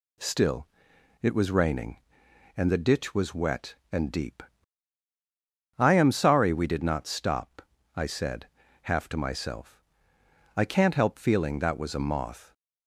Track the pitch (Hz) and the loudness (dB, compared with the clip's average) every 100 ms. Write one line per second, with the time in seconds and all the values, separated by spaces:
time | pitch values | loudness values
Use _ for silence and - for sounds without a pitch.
0 | _ _ - - 87 62 - _ _ _ | _ _ -6 0 0 0 -10 _ _ _
1 | _ _ 113 107 95 95 82 65 55 - | _ _ -2 0 0 2 2 0 -6 -12
2 | _ _ _ _ _ - 90 90 82 139 | _ _ _ _ _ -2 0 2 2 2
3 | - 101 92 82 82 65 - - _ 87 | 0 -4 -4 -2 -2 -2 -8 -20 _ -4
4 | 76 87 65 - - _ _ _ _ _ | -2 -4 -6 -10 -20 _ _ _ _ _
5 | _ _ _ _ _ _ _ - 127 185 | _ _ _ _ _ _ _ 2 4 6
6 | 147 - 156 147 98 80 82 80 82 78 | 4 4 4 4 4 2 -2 0 -2 -2
7 | - - 92 67 - - _ _ _ - | -6 -6 -4 -4 -6 -20 _ _ _ -6
8 | 76 - 73 60 - _ _ _ - 82 | -6 -4 -6 -8 -14 _ _ _ -4 -4
9 | - 82 65 67 - 57 - _ _ _ | -2 -6 -6 -6 -10 -12 -16 _ _ _
10 | _ _ _ _ _ - 107 - 190 151 | _ _ _ _ _ -4 0 2 2 4
11 | 107 - - 104 78 73 82 73 76 71 | 0 0 0 2 0 -2 -2 -4 -6 -2
12 | 71 73 58 - - _ _ _ | -2 -2 -6 -12 -20 _ _ _